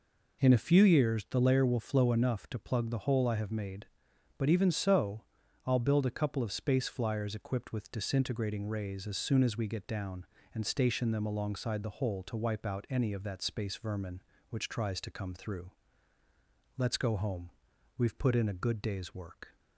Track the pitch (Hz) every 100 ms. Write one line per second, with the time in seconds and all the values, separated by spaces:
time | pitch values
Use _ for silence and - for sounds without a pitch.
0 | _ _ _ _ 135 123 - 180 208 160
1 | 117 113 - 127 123 131 131 120 - 135
2 | 123 117 123 113 - 120 - 123 117 113
3 | - 135 123 110 104 110 101 98 - _
4 | _ _ _ _ 139 175 190 - - 190
5 | 104 107 _ _ _ _ - 127 123 143
6 | 131 - 147 139 110 - - 131 - -
7 | 113 107 104 107 - 127 - 110 - 107
8 | - 135 131 117 107 104 104 110 101 98
9 | 98 101 - 135 127 107 110 110 - 110
10 | 98 92 85 _ _ 113 110 - 127 -
11 | 117 110 107 104 104 101 117 107 104 -
12 | 127 98 - 113 113 110 104 98 - 131
13 | 113 101 101 95 - - 101 - 110 104
14 | 92 90 _ _ _ 110 - - 104 92
15 | - - 92 90 - 95 90 _ _ _
16 | _ _ _ _ _ _ _ - 123 -
17 | 123 104 107 90 87 _ _ _ _ -
18 | 120 - 135 120 110 92 120 113 110 98
19 | 90 92 85 - - _ _